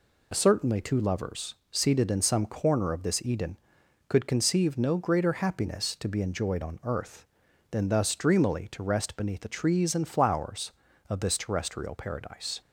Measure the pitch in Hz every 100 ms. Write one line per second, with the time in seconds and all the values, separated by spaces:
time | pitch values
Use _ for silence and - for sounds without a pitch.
0 | _ _ _ - 196 - 127 104 - 131
1 | 104 92 - - - - _ - 143 135
2 | 107 98 - 117 107 - 156 143 90 82
3 | 90 - 123 117 85 95 _ _ _ _
4 | _ 135 - 123 - 185 170 135 127 175
5 | 175 170 175 160 190 - 98 90 - -
6 | 107 104 95 90 101 90 80 82 120 113
7 | - - _ _ _ _ _ 110 98 107
8 | 101 - 147 190 117 82 92 - 98 107
9 | - - 104 95 - - 160 180 170 170
10 | 160 - 127 80 73 107 - _ _ _
11 | _ 101 98 - - 95 - - - -
12 | - 80 - - - - _